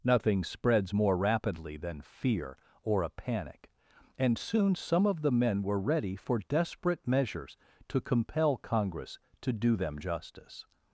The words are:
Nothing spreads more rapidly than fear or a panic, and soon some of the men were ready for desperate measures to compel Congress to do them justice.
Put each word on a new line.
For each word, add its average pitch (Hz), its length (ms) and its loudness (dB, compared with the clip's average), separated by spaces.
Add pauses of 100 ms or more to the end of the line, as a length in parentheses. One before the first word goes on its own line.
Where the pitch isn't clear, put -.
Nothing 113 400 4
spreads 104 520 0
more 101 240 4
rapidly 90 600 -2
than 80 240 -8
fear 82 560 -4 (260)
or 101 200 0
a 80 60 -2
panic, - 600 -8 (480)
and 123 200 2
soon 196 380 2
some 180 300 0
of 185 160 0
the 147 100 2
men 117 300 2
were 101 180 0
ready 107 360 0
for 117 240 -2
desperate 165 680 -2
measures 123 500 -2 (300)
to 131 140 -2
compel 135 560 0
Congress 92 600 -4 (220)
to 127 120 -2
do 113 220 2
them 78 240 -2
justice. - 680 -8 (280)